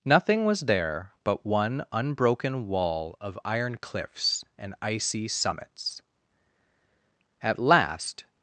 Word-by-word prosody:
Nothing 185 +10 +6
was 210 -3 +3
there 95 - 0
but 100 0 -1
one 105 +7 0
unbroken 125 0 0
wall 85 -4 -2
of 100 -3 -9
iron 120 +2 -1
cliffs - - -1
and 100 -1 -11
icy 110 0 -1
summits. 110 - -2 1.4
At - - 0
last - - +4
110 Hz, 105 wpm, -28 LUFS, 100-130 Hz, 1.4 s, Nothing